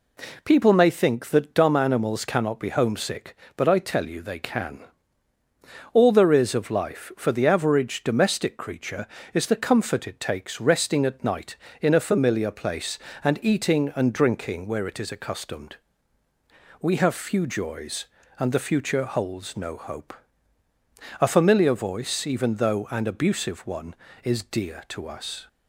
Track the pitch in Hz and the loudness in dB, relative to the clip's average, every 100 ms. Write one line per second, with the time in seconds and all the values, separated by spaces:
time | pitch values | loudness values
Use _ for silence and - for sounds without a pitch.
0 | _ - - - - 302 220 185 175 - | _ -18 -18 -16 4 6 8 8 6 6
1 | 160 120 - 151 143 - 160 147 135 123 | 0 0 2 2 2 4 4 4 2 2
2 | 110 110 - 123 110 113 101 - 120 104 | 0 -4 -2 -2 -2 -4 -4 0 0 0
3 | - 82 - _ - - 143 190 180 135 | -6 -10 -12 _ -20 -2 2 2 0 -4
4 | 82 85 82 87 - 120 82 69 - _ | -4 -10 -10 -10 -6 -6 -6 -12 -20 _
5 | _ _ _ _ _ _ - - - 233 | _ _ _ _ _ _ -20 -20 0 4
6 | 240 214 180 147 123 120 98 107 80 - | 6 6 6 6 4 -2 -2 -4 -4 -10
7 | - - - 120 135 185 156 143 127 - | -18 -4 -2 2 2 4 2 0 0 -4
8 | - 117 190 - - - - - - - | -2 2 2 0 -6 -8 -14 -12 -10 -10
9 | - - - 170 - 220 - 247 - 135 | -12 -16 -4 -4 0 -2 2 2 2 -2
10 | - - - 95 - - 117 165 - 151 | -4 -8 -4 -4 -6 -2 0 0 0 0
11 | 135 131 117 87 - - - - 156 160 | 0 -2 -4 -4 -10 -20 -20 -4 2 2
12 | - 208 127 110 107 - 107 80 - - | 2 2 2 2 -2 -4 -6 -6 -8 -12
13 | - - 147 147 226 208 - 156 143 139 | -14 -2 -2 0 0 0 2 2 0 0
14 | 127 110 135 110 - 87 98 110 92 - | 0 4 0 0 -6 -8 -6 -4 -6 -8
15 | 104 101 - 95 - 80 73 - _ _ | -12 -10 -10 -10 -10 -14 -14 -20 _ _
16 | _ _ _ _ _ _ _ - 160 175 | _ _ _ _ _ _ _ -6 -2 2
17 | 175 - - 202 156 107 82 78 76 - | 2 0 -4 -2 -2 -4 -6 -8 -10 -12
18 | - _ _ - 127 131 - 151 - 139 | -12 _ _ -4 -2 -2 0 -2 0 -4
19 | 123 - 92 92 101 - 85 82 - 76 | -2 -4 -4 -8 -12 -10 -8 -10 -10 -12
20 | - - _ _ _ _ _ _ _ _ | -12 -20 _ _ _ _ _ _ _ _
21 | - - 135 175 170 214 156 120 101 95 | -20 -2 2 4 6 6 4 2 -2 -6
22 | 131 - 151 123 123 107 113 104 104 117 | -6 -6 -4 -2 -2 0 0 0 -4 -4
23 | 110 98 175 196 - 87 - 85 82 - | -4 0 -2 0 -6 -8 -10 -10 -10 -18
24 | - - 127 120 104 117 90 78 - - | -20 -10 -4 -4 -2 -6 -6 -10 -14 -12
25 | 78 76 - - - _ | -12 -12 -12 -14 -18 _